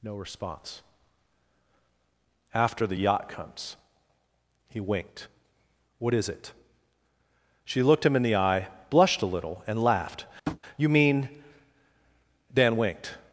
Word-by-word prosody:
No 105 -2 -10
response. 95 -5 -11 1.7
"After 115 0 +1
the 95 - -5
yacht 100 +2 0
comes." - - -11 0.9
He 110 - -9
winked. 100 -3 -6 0.7
"What 120 0 -1
is 110 -4 0
it?" - - -13 1.1
She 130 - -1
looked 155 +4 +5
him 140 -3 +5
in 130 - +3
the 115 -3 +2
eye, 95 -1 +1 0.2
blushed 180 +3 +6
a 90 - -2
little, 90 +1 -7
and 110 +1 -3
laughed. 110 -9 0 0.5
"You 155 +1 +2
mean" 145 -1 +3 1.1
Dan 120 -4 +5
winked. 105 -8 -3
115 Hz, 115 wpm, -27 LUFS, 95-140 Hz, 1.7 s, blushed